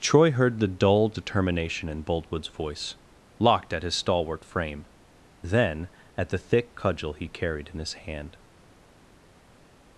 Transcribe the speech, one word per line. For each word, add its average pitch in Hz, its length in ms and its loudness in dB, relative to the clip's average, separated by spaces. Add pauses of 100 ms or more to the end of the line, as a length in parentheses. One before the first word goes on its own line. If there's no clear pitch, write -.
Troy 156 300 6
heard 123 280 2
the 107 80 4
dull 101 420 4
determination 90 760 -2
in 78 140 -6
Boldwood's 82 460 -4
voice, - 480 -8 (420)
locked 107 340 4
at 82 120 -4
his 87 120 -4
stalwart 80 480 -2
frame, 76 440 -6 (560)
then 87 460 0 (280)
at 92 120 -2
the 95 100 -2
thick - 360 0
cudgel 82 380 -2
he 80 140 -10
carried 78 440 -6
in 80 80 -10
his 78 140 -8
hand. 76 440 -12 (1600)